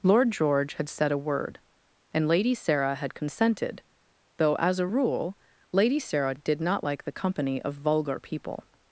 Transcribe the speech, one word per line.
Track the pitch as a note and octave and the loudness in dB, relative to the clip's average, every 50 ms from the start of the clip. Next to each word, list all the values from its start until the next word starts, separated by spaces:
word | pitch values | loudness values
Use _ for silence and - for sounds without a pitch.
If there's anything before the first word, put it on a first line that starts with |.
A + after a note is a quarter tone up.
| - | 6
Lord | F#3 G3+ A#3 C4 A#3+ | 6 6 6 4 2
George | G#3 - D#3+ D3 C#3+ C#3 C#3 C#3+ - | 2 2 2 2 4 2 0 -2 -4
had | - D3 - | -8 -8 -8
said | - - D3+ D3 | -2 0 0 2
a | C#3+ | 2
word, | C#3+ C#3+ D3+ C#3+ - - - - - _ _ _ _ _ _ _ _ _ _ - | 0 -2 -2 -4 -4 -4 -6 -10 -14 _ _ _ _ _ _ _ _ _ _ -2
and | E3 D#3 | 0 2
Lady | D3+ E3 F3+ G#3+ B3 B3+ | 4 2 2 2 0 -2
Sarah | - - - D3+ C#3+ C#3 C3+ C#3 | 0 0 0 2 2 2 -2 -2
had | C#3 D3+ C3 - | -4 -6 -8 -6
consented, | - D3 D3 - - A3+ A#3 A3 - - - - - _ _ _ _ _ _ _ _ _ _ _ | -4 -6 -6 0 2 2 2 2 0 -4 -6 -6 -10 _ _ _ _ _ _ _ _ _ _ _
though, | - D#3+ D3+ D3+ | 0 2 2 2
as | - - F#3 F#3 F#3 | 2 0 0 0 0
a | F3+ | -2
rule, | F#3 G#3 C4 C#4 F3 C3 G#2 - F3+ G3 _ _ _ _ _ _ _ | -2 0 0 0 0 0 -2 -4 -6 -8 _ _ _ _ _ _ _
Lady | - F#3 G#3 A#3+ C4+ D4+ | 0 2 2 2 0 -2
Sarah | - - - D3 C#3 C3+ C3+ | -4 -2 -2 0 0 -2 -2
did | C#3+ _ - D3+ D3 | -2 _ -2 -2 0
not | D#3+ F3 G3 - - | 0 -2 -2 -2 -2
like | D3 C#3+ - - | -4 -4 -4 -6
the | D3+ | -10
company | - - - F#3 F#3+ - C#3 C3+ C3+ C3 | -8 -2 -2 -2 0 0 -2 -2 -2 -2
of | - - C#3+ | -4 -6 -6
vulgar | C#3+ C#3+ D3+ D3+ D#3 D3+ C#3+ C3+ - | -2 0 2 2 2 0 -2 -6 -6
people. | - - D#3 D3+ - - - - _ _ _ _ _ _ | -6 -8 -8 -8 -6 -8 -10 -10 _ _ _ _ _ _